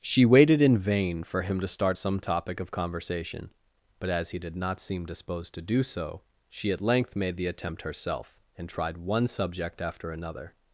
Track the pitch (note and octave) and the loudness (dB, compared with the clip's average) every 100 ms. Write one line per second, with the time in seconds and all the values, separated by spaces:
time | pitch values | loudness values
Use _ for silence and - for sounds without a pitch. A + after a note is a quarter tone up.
0 | - - A#2+ C3 D3 D#3 C#3+ A2+ F#2+ G2+ | 2 6 8 10 10 8 6 6 4 2
1 | F#2 E2+ E2 F#2+ F#2 F#2+ F#2 - F#2+ F#2 | 2 -2 -4 -4 -2 -2 -2 0 0 2
2 | G2 F#2+ - E2+ - F2 F#2 - F2 E2+ | -2 -2 0 -2 -2 -8 -6 -4 -4 -4
3 | - F2 E2 - F#2+ _ _ _ _ _ | -4 -6 -6 -10 -12 _ _ _ _ _
4 | F#2 F2 F2 F2+ E2+ F2 F#2 F#2 - F#2 | -2 -2 -2 -6 -8 -4 -4 -4 -6 -6
5 | E2+ E2+ - F2 E2+ - F2 B2 C3 - | -6 -8 -6 -8 -8 -12 -2 0 0 -4
6 | D#2 E2 _ _ _ - G#2 F2+ G#2 B2 | -6 -10 _ _ _ -4 -2 0 2 2
7 | A#2+ G2+ F#2 F2 F2+ E2+ F2 E2 D#2+ D2+ | 0 -2 -2 -2 -4 -4 -8 -6 -8 -6
8 | - C#2 - _ _ - E2+ - E2 F2 | -6 -6 -8 _ _ -12 -10 -4 -6 -6
9 | F2 A2 A#2+ - F#2 F2 E2+ - E2+ - | -2 0 0 0 -4 -2 -8 -4 -8 -6
10 | E2+ D#2+ E2 C2+ D#2+ _ _ | -10 -8 -8 -10 -14 _ _